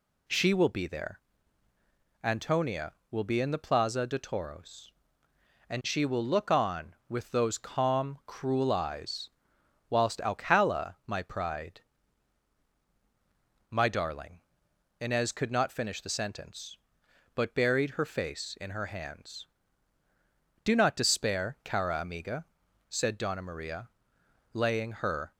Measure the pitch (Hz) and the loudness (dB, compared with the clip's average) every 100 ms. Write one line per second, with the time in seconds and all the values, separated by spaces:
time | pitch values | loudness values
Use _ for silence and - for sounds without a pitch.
0 | _ _ _ - 180 190 160 - 87 76 | _ _ _ 2 4 6 4 2 -4 -4
1 | - - _ _ _ _ _ _ _ _ | -6 -10 _ _ _ _ _ _ _ _
2 | _ _ 117 113 - 160 151 85 76 _ | _ _ -2 -2 0 0 2 -2 -6 _
3 | _ 110 104 117 135 151 - 127 113 123 | _ -4 0 0 2 -2 2 2 4 0
4 | 123 135 - 107 78 76 - - - _ | -2 -4 -4 -4 -4 -10 -16 -20 -20 _
5 | _ _ _ _ _ _ _ 120 - 156 | _ _ _ _ _ _ _ -6 -2 0
6 | 143 123 117 175 - 156 104 85 82 - | 2 2 2 0 4 4 4 -2 -8 -20
7 | _ 117 - 123 117 110 - - 131 131 | _ -6 0 2 2 0 -4 0 2 2
8 | 139 143 - - 131 131 131 98 76 73 | 0 -8 -16 -6 0 2 4 2 0 -6
9 | 80 - - _ _ _ _ _ _ 117 | -8 -10 -10 _ _ _ _ _ _ 2
10 | 117 - 110 101 - 180 185 80 87 - | 2 0 -4 -4 4 6 6 2 -4 -10
11 | - 98 90 - 85 76 80 - _ _ | -6 -6 -4 -4 -4 -4 -8 -16 _ _
12 | _ _ _ _ _ _ _ _ _ _ | _ _ _ _ _ _ _ _ _ _
13 | _ _ _ _ _ _ _ 113 117 104 | _ _ _ _ _ _ _ 2 4 2
14 | 82 73 71 87 _ _ _ _ _ _ | -2 -4 -12 -18 _ _ _ _ _ _
15 | 117 120 120 - 123 123 131 - 110 95 | -2 0 0 -2 0 0 0 -2 -4 -6
16 | - - 104 - 80 - - - _ _ | -6 -4 -4 -6 -14 -14 -16 -18 _ _
17 | _ _ _ - 117 - 123 127 143 - | _ _ _ -2 0 2 4 4 2 -2
18 | 151 - 85 - - - 98 104 98 95 | -4 -2 -4 -6 -10 -10 -8 -6 -6 -6
19 | 73 73 - - - _ _ _ _ _ | -8 -12 -16 -16 -18 _ _ _ _ _
20 | _ _ _ _ _ _ - 233 185 - | _ _ _ _ _ _ 2 6 4 4
21 | - - 113 95 98 - - 107 90 80 | 2 2 2 0 -2 -6 -2 0 2 0
22 | 87 85 87 131 - _ _ _ _ - | -2 -6 -6 -8 -8 _ _ _ _ -2
23 | 117 107 104 95 92 82 80 82 120 _ | 0 0 -4 -4 -6 -8 -6 -6 -10 _
24 | _ _ _ _ _ 113 117 113 113 110 | _ _ _ _ _ 0 2 2 -4 -4
25 | 107 76 71 | -2 -2 -6